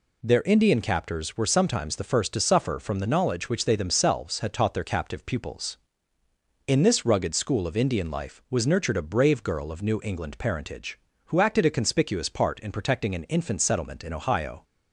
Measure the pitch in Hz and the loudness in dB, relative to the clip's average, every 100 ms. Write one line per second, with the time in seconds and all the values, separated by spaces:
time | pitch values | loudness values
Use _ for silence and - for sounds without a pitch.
0 | _ _ 110 120 - 214 214 127 104 85 | _ _ 4 4 6 6 6 4 2 -2
1 | - 82 80 - 107 180 185 101 76 - | -2 -6 -6 -4 0 2 2 -2 -4 -6
2 | - 123 95 107 - 180 - 69 - 98 | 0 0 0 -2 2 2 2 -6 -2 -2
3 | 98 160 165 87 - 117 - 107 92 - | 0 0 0 -2 -4 -2 0 0 0 0
4 | 170 67 64 - 110 - 110 - 85 92 | 0 0 -6 -6 -6 0 0 0 -2 -4
5 | - - - 123 80 - - - _ _ | -4 -10 -6 -6 -6 -10 -10 -12 _ _
6 | _ _ _ _ _ _ - 135 196 233 | _ _ _ _ _ _ 0 4 4 4
7 | 120 101 87 - - 127 85 90 131 117 | 2 2 2 -4 -2 0 0 0 0 0
8 | 82 71 69 - _ 123 117 190 - 92 | -2 -6 -8 -16 _ 0 2 2 2 -2
9 | 78 104 147 143 - 78 73 80 101 107 | 0 2 4 2 -2 -4 -6 -4 -2 -2
10 | 110 87 78 - 117 80 73 64 - - | -4 -6 -8 -4 -4 -4 -8 -12 -12 -16
11 | _ _ _ 160 214 220 160 - 110 - | _ _ _ 0 2 4 2 2 0 0
12 | 156 90 78 - 98 - 104 107 117 131 | 0 -2 -4 0 0 0 -8 -6 -2 0
13 | 110 90 80 165 165 95 - 104 69 69 | 0 -4 -2 -4 -2 -2 0 0 -2 -10
14 | 82 80 127 98 71 60 _ _ _ | -8 -6 -2 -2 -2 -10 _ _ _